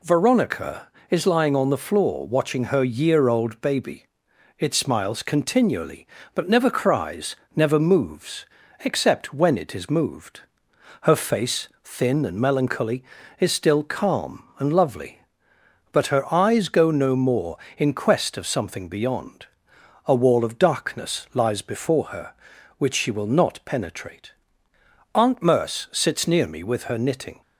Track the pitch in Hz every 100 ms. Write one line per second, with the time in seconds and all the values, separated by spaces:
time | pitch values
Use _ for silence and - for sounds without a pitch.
0 | - 175 220 247 - - - - - _
1 | _ 175 190 165 151 139 135 139 - 208
2 | 156 73 69 127 - 131 113 139 131 117
3 | 160 160 127 117 117 - 147 139 - 71
4 | _ _ _ _ _ _ 151 - - 113
5 | 98 110 - 147 - 254 226 101 80 -
6 | _ - - - 170 233 254 - 202 131
7 | 78 78 - - _ - 156 151 160 185
8 | 90 78 - - - _ _ _ 262 -
9 | 226 143 - 135 175 110 - 98 87 156
10 | 123 67 - - _ _ _ _ - -
11 | - 160 - 107 123 - - _ - -
12 | 123 147 117 92 131 135 127 - 113 127
13 | _ - - - 180 - 170 147 151 -
14 | 202 135 69 - - - 143 170 165 87
15 | 71 - _ _ _ _ _ _ _ 151
16 | - 139 - 165 202 233 170 170 165 147
17 | 135 131 131 117 85 80 - - 147 139
18 | - - - - - - 101 - 90 101
19 | 120 117 87 _ - _ _ _ _ _
20 | - 127 127 120 117 117 180 139 - -
21 | - - - 127 113 104 - 104 - 160
22 | - 120 - _ - - - _ 135 -
23 | - 104 104 151 156 - - 131 85 -
24 | - - - _ _ _ _ _ _ _
25 | _ 208 247 247 170 131 73 - - -
26 | - - - 165 95 80 92 120 - 117
27 | 127 131 - - _